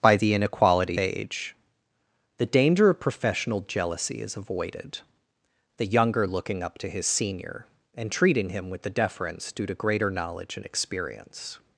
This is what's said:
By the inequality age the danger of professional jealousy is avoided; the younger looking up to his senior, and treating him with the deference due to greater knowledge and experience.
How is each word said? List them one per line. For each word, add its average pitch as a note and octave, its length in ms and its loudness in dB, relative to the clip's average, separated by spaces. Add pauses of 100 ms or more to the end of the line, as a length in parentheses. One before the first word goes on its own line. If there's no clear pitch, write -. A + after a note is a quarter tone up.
By G#2+ 160 8
the G#2 160 4
inequality F#2 640 4
age - 580 -6 (800)
the A#2+ 80 0
danger E3+ 440 6
of E3+ 100 0
professional A2+ 640 0
jealousy F2+ 600 -4
is G#2+ 140 -8
avoided; F#2+ 640 -8 (800)
the - 80 -2
younger A2+ 400 2
looking F#2 380 -4
up - 160 -8
to G2 80 -8
his F#2 180 -6
senior, - 640 -4 (260)
and A2+ 160 -6
treating B2 400 2
him F#2 200 -6
with F#2 120 -8
the F2 80 -4
deference F2 640 -4
due G#2 140 -4
to F#2+ 80 -6
greater G#2+ 360 0
knowledge F2 460 -6
and G2 100 -12
experience. - 960 -8 (180)